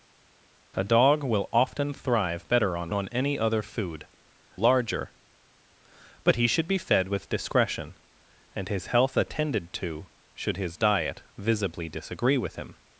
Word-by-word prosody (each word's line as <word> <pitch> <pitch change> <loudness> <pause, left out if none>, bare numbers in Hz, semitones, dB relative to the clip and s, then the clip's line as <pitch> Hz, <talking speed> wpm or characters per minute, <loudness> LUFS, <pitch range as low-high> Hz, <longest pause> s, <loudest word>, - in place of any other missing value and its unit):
A 95 - +2
dog 130 +8 +5
will 110 -7 0
often 135 +4 +2
thrive 105 -11 -1
better 105 -8 +3
on 85 -1 -5
on 100 -1 -1
any 140 +3 0
other 110 -1 +1
food, 85 -9 -6 0.5
larger; 120 +2 +2 1.1
but - - +5
he 120 0 +4
should 155 +8 +1
be 195 - +2
fed 95 - +2
with 100 -2 -3
discretion, - - 0 0.6
and 95 +1 -5
his 95 -5 -3
health 130 +2 +3
attended 145 - -1
to, 80 -4 -6 0.3
should - - -3
his 90 -3 -5
diet 105 -7 +1
visibly 100 -6 -1
disagree 130 - 0
with 125 - -3
him. - - -10
110 Hz, 145 wpm, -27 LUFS, 95-125 Hz, 1.1 s, dog